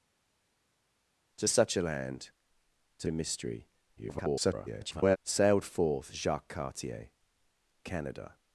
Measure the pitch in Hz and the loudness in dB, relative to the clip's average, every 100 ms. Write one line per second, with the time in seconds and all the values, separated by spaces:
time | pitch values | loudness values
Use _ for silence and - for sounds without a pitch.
0 | _ _ _ _ _ _ _ _ _ _ | _ _ _ _ _ _ _ _ _ _
1 | _ _ _ - 107 - 110 101 85 71 | _ _ _ -2 2 6 4 4 0 -2
2 | 65 64 - _ _ _ _ _ _ _ | -4 -8 -12 _ _ _ _ _ _ _
3 | 82 80 78 - 60 57 - _ _ - | -4 -2 -2 -4 -6 -8 -12 _ _ -12
4 | - 71 80 69 98 50 50 52 - - | -8 -4 -2 2 0 0 -8 -10 -8 2
5 | 98 95 - - 101 101 - - 82 69 | 4 4 0 4 6 6 2 0 2 0
6 | - 80 87 73 _ - 69 - 67 57 | -4 -4 -2 -2 _ -8 -8 -6 -8 -10
7 | 58 _ _ _ _ _ _ _ - 87 | -12 _ _ _ _ _ _ _ -6 -6
8 | 71 60 50 - _ | -6 -8 -14 -18 _